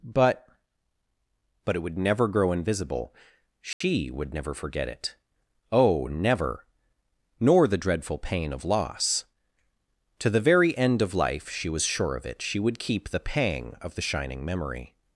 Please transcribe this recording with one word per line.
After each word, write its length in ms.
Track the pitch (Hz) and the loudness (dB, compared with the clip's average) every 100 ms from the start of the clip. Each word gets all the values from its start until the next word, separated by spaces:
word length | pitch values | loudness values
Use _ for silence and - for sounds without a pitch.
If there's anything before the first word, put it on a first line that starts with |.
But 420 | 120 131 127 - _ _ _ _ _ _ _ _ _ _ _ _ | 0 4 4 4 _ _ _ _ _ _ _ _ _ _ _ _
but 120 | - | -4
it 80 | 90 | -4
would 140 | 85 82 | -4 0
never 300 | 95 104 113 | 0 2 2
grow 240 | 101 92 | 4 2
invisible; 640 | 87 85 98 71 64 58 _ - _ _ _ | 2 0 -4 -4 -6 -6 _ -20 _ _ _
she 480 | - - 185 156 65 | -14 -4 0 0 -2
would 240 | 65 71 | -6 -6
never 220 | 76 71 | -6 -6
forget 320 | 71 76 69 62 | -8 -6 -4 -6
it; 280 | - - - _ _ _ _ _ | -6 -10 -12 _ _ _ _ _
oh 360 | 113 123 80 64 | 4 4 4 -2
never; 580 | 73 104 117 69 - _ _ _ _ _ _ _ _ | -2 0 0 -2 -6 _ _ _ _ _ _ _ _
nor 280 | 120 180 135 | 4 6 6
the 100 | 95 | 2
dreadful 400 | 95 82 - 76 | 0 -2 -2 -6
pain 340 | - 92 78 | -4 -4 -4
of 140 | 67 | -4
loss. 600 | 82 107 85 - - - - _ _ _ _ _ _ _ _ _ | 0 0 -2 -4 -2 -2 -6 _ _ _ _ _ _ _ _ _
To 140 | 117 | 0
the 100 | 110 | 2
very 340 | 120 180 170 | 4 6 4
end 280 | 127 127 120 | 2 2 2
of 100 | 101 | 2
life, 380 | 90 67 71 - | 2 0 -2 -8
she 180 | - 85 | -6 -4
was 140 | 80 | -2
sure 320 | - - 82 | -2 0 -2
of 100 | 65 | -2
it, 160 | 62 - | -8 -8
she 160 | - 101 | -6 0
would 220 | 110 117 | -2 -2
keep 300 | - 107 - | -4 -4 -2
the 100 | - | -4
pang 560 | - 151 117 69 58 - | -2 0 0 -2 -8 -10
of 140 | 87 | -10
the 80 | - | -6
shining 420 | - 76 67 65 | -4 -4 -4 -6
memory. 520 | 76 92 73 62 64 _ _ | -4 -4 -4 -8 -12 _ _